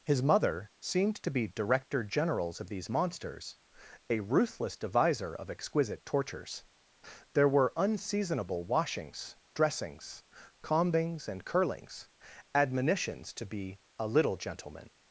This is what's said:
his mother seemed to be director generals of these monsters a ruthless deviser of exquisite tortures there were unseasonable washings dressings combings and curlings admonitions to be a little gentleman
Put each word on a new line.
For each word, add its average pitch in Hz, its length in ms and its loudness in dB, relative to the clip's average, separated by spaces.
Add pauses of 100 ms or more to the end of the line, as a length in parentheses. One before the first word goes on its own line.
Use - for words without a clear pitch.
his 135 200 2
mother 123 560 2
seemed 202 380 0
to - 120 -4
be 127 180 0
director 120 560 0
generals 104 560 0
of 95 120 -8
these 95 200 -6
monsters 143 680 -4 (540)
a 113 80 2
ruthless 123 580 0
deviser 107 580 2
of 90 140 -10
exquisite 104 560 -2
tortures - 600 -4 (680)
there 143 160 6
were 135 260 6
unseasonable 165 880 0
washings 101 760 -4 (180)
dressings - 680 -2 (380)
combings 165 680 0
and 92 180 -8
curlings - 640 -2 (440)
admonitions 131 800 0
to - 140 -8
be 95 320 -6 (180)
a 110 100 -2
little 113 300 4
gentleman 85 540 -10 (200)